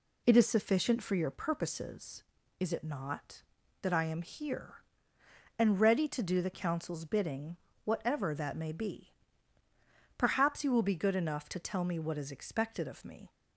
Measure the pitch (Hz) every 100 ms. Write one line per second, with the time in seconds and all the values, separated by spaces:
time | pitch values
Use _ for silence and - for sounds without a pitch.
0 | _ _ - 226 - 214 - 185 - 233
1 | - 185 160 - - 294 165 - - 104
2 | - - _ _ _ _ 175 165 156 139
3 | 135 151 - - _ _ _ _ 190 170
4 | 160 160 170 - 302 - - - _ _
5 | _ _ - - - - 220 190 220 233
6 | 311 - 175 180 180 - 180 170 - 165
7 | 160 208 180 135 151 170 _ _ - -
8 | 233 285 180 147 147 156 160 165 220 -
9 | - _ _ _ _ _ _ _ _ _
10 | _ - 247 - 285 294 285 240 196 170
11 | 196 185 165 147 - - - 190 175 170
12 | 156 147 139 147 - - 220 - 147 -
13 | - - 180 _ _